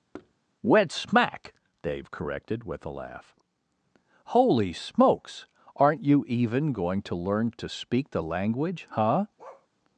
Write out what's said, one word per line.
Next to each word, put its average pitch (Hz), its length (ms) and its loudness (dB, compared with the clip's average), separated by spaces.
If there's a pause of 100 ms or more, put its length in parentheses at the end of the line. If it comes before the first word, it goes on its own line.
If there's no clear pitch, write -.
(600)
"Wet 175 300 4
smack!" - 600 -2 (280)
Dave 71 300 -6
corrected 82 520 -6
with 78 220 -10
a 80 40 -8
laugh. 65 460 -14 (920)
"Holy 139 480 2
smokes! - 720 2 (300)
Aren't 143 280 2
you 143 240 4
even 123 460 0
going 95 300 -2
to 101 120 -6
learn 104 420 -2
to 85 120 -10
speak - 400 -4
the 90 120 -2
language, 110 720 -4
huh?" 123 360 0 (720)